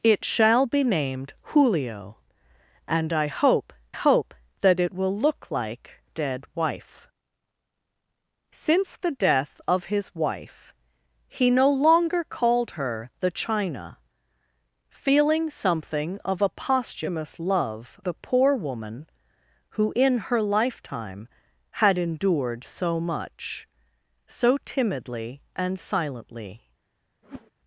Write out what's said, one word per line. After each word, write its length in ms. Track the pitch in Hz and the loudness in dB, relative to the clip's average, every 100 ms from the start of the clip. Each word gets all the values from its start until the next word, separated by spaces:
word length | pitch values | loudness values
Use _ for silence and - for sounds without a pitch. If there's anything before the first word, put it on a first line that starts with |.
It 220 | 226 214 | 4 2
shall 400 | - - 220 233 | 0 2 4 4
be 180 | 269 285 | 2 2
named 520 | 262 175 135 131 135 - | 2 2 0 -4 -8 -14
Julio, 760 | - 302 269 170 123 104 98 - _ _ _ _ _ _ - | 0 4 4 2 -2 -6 -12 -16 _ _ _ _ _ _ -2
and 260 | 165 160 | 0 2
I 140 | 160 151 | 0 0
hope 440 | - 285 165 - - _ | 2 4 4 0 -20 _
hope 420 | - 302 202 - - _ _ | 0 4 4 2 -16 _ _
that 180 | 196 175 | 2 4
it 140 | 175 | 0
will 260 | 180 190 202 | -2 -2 0
look 360 | 285 - - | 0 -2 -6
like 480 | 135 110 110 - - _ - | -4 -4 -8 -14 -20 _ -4
dead 300 | 143 131 - - | -4 -4 -6 -2
wife." 520 | 156 95 - - - _ _ _ _ _ _ _ _ _ _ _ _ _ _ | -2 -2 -14 -20 -20 _ _ _ _ _ _ _ _ _ _ _ _ _ _
Since 460 | - - 349 381 - | -6 0 2 0 -4
the 160 | 349 | -4
death 480 | 277 180 135 147 - - | 0 2 2 0 -8 0
of 160 | 180 | 0
his 320 | - 202 196 160 | 0 -4 -4 -2
wife 580 | 147 92 76 - - _ _ _ _ _ _ | -2 -2 -10 -18 -20 _ _ _ _ _ _
he 220 | - 247 | 0 2
no 180 | 247 269 | 4 4
longer 540 | 269 302 330 339 349 | 4 4 4 4 -2
called 480 | - - 233 240 240 | -4 -2 0 2 -2
her 400 | - 135 113 117 _ | -4 -4 -4 -8 _
the 100 | 185 | -2
China, 680 | - - 214 190 123 85 - _ _ _ _ _ _ _ _ _ | -2 -2 -2 -2 -6 -10 -16 _ _ _ _ _ _ _ _ _
feeling 580 | _ - 285 294 320 320 | _ 2 4 4 2 -2
something 680 | - 190 165 - 151 156 196 | -2 0 0 -2 -4 -4 -6
of 180 | - 185 | -4 0
a 60 | 196 | -2
posthumous 880 | - - 262 - - 160 165 151 - | -2 -2 -2 -2 -6 -4 -4 -6 -6
love 640 | 170 190 123 107 120 - | -2 0 -2 -6 -12 -8
the 140 | 185 | -8
poor 420 | 165 - 254 269 269 | -8 -2 2 2 2
woman 520 | 151 120 107 117 156 _ _ _ _ _ _ | -4 -6 -8 -10 -14 _ _ _ _ _ _
who 220 | - 214 | -2 0
in 240 | - 262 247 | 2 2 2
her 240 | - 233 | 0 -2
lifetime 840 | 208 202 254 - - 127 107 95 113 _ _ _ _ - | 0 0 0 -4 -10 -8 -8 -10 -14 _ _ _ _ 2
had 180 | 208 180 | 2 2
endured 640 | 170 160 196 160 127 120 | -2 0 0 0 0 -4
so 360 | - - 175 165 | -8 -4 -2 -2
much, 680 | 170 143 90 _ - - - _ _ _ _ _ _ | -2 -4 -6 _ -10 -10 -14 _ _ _ _ _ _
so 320 | - 240 277 | 0 0 0
timidly 760 | - - 233 139 120 120 113 139 _ - | -2 -2 0 -2 -6 -6 -6 -10 _ -6
and 220 | 185 185 | -4 -4
silently. 880 | - 196 151 127 - 117 101 110 _ _ _ _ _ _ _ - _ _ | -2 -2 -2 -6 -10 -12 -12 -14 _ _ _ _ _ _ _ -18 _ _